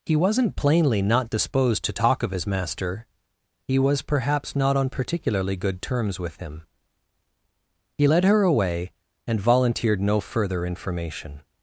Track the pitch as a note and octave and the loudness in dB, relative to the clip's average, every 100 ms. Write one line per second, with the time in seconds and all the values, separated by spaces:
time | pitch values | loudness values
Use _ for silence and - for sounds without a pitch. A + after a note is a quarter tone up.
0 | - D#3 F3+ A3 A#3 - C#3+ E3 D3+ G#2+ | 0 2 2 2 0 0 2 4 4 2
1 | G2 A#2+ A#2 A2 - C3+ B2+ A2 - - | 2 2 0 -4 -2 0 0 0 -2 0
2 | A#2+ B2+ G#2 F#2 G#2 F#2+ F#2 - F2+ G2+ | 0 0 -2 -4 -2 -2 -4 -4 -4 -6
3 | - _ _ _ _ _ - C3 C3+ C#3+ | -12 _ _ _ _ _ -2 0 2 0
4 | - C#3+ B2 D3 - C#3+ C3+ C#3 C3+ - | -2 -2 0 -2 -2 -2 0 2 0 -4
5 | - E3+ - G2+ F#2+ F#2+ G2 F#2 - B2 | -4 -4 -2 0 -2 -2 -4 -4 -4 -2
6 | G#2+ F#2 F2 - D#2+ D2+ - _ _ _ | -2 -4 -8 -8 -12 -12 -16 _ _ _
7 | _ _ _ _ _ _ _ _ _ - | _ _ _ _ _ _ _ _ _ 0
8 | C#3+ E3 F#3 G#3+ G3 C3 F#2 E2+ F2+ _ | 4 4 4 4 4 2 2 -2 -6 _
9 | _ _ - A2+ A2 B2 B2 A2 A2+ G#2 | _ _ -4 0 2 4 2 0 0 2
10 | G2+ G#2+ - A#2 G2+ F2+ F2 F2+ - F2 | 2 0 0 -2 -2 -2 -2 -4 -4 -4
11 | E2 - D#2+ C#2+ _ _ | -4 -8 -12 -14 _ _